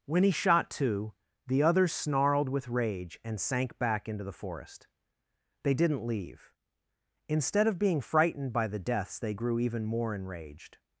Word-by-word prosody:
When 170 +5 +3
he 200 - +6
shot 170 0 +4
two, 110 -5 -2 0.3
the 135 +3 +3
others 175 +2 +5
snarled 145 -1 +2
with 135 -1 -3
rage 105 -8 -3
and 110 -2 -6
sank 125 +3 -1
back 110 -4 -1
into 105 -2 -5
the 100 - -7
forest. - - -11 0.8
They 140 - +3
didn't 150 -3 +1
leave. 110 -6 -6 0.7
Instead 155 - +2
of 205 -6 0
being 185 -8 +2
frightened 145 -1 +2
by 115 -1 +1
the 105 0 -5
deaths 105 -1 -3
they 110 -2 -3
grew 115 +3 -2
even 120 -2 -1
more 115 0 -2
enraged. 85 -5 -11
120 Hz, 165 wpm, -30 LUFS, 110-150 Hz, 0.8 s, he